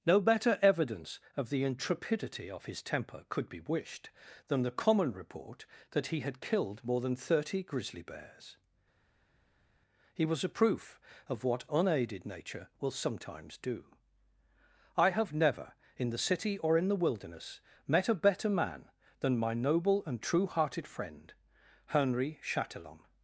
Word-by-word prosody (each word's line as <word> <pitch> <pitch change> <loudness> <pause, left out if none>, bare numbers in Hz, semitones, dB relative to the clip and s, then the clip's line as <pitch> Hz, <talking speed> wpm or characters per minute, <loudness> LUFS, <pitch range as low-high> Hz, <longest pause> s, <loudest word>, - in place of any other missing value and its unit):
No 180 +4 +7
better 225 +3 +5
evidence 160 - +3 0.2
of 130 -5 -3
the 135 -2 +1
intrepidity 160 - -2
of - - -11
his - - -7
temper - - -4
could - - -2
be - - -12
wished 445 - -5 0.4
than 135 -4 +2
the 125 0 -3
common 200 - +4
report 95 -5 -13 0.2
that - - 0
he 160 -2 -2
had 130 -1 -6
killed 115 - -1
more 125 +1 0
than 125 0 0
thirty 160 +7 0
grizzly 140 -9 -6
bears. - - -15 1.6
He 160 - +1
was 160 +1 0
a 185 - +1
proof 225 -2 +1 0.3
of - - -5
what 125 0 0
unaided 145 - +1
nature - - -10
will - - -1
sometimes - - -6
do. - - -7 1.0
I 175 +3 +7
have 215 -7 -1
never, 155 -5 +2 0.2
in 125 - 0
the 115 0 -1
city 200 +3 +1
or 160 0 +4
in 175 +3 +2
the 200 -3 +1
wilderness, 90 - -3 0.3
met 165 +6 +3
a 230 - +4
better 200 +3 +3
man 190 -5 -1 0.3
than 130 -2 +2
my 115 0 0
noble 170 +11 +3
and 125 -8 -5
true 175 +3 +3
hearted 160 -6 -1
friend, - - -10 0.5
Henry 135 +1 +1
Chatillon. - - -5
155 Hz, 150 wpm, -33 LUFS, 125-190 Hz, 1.6 s, No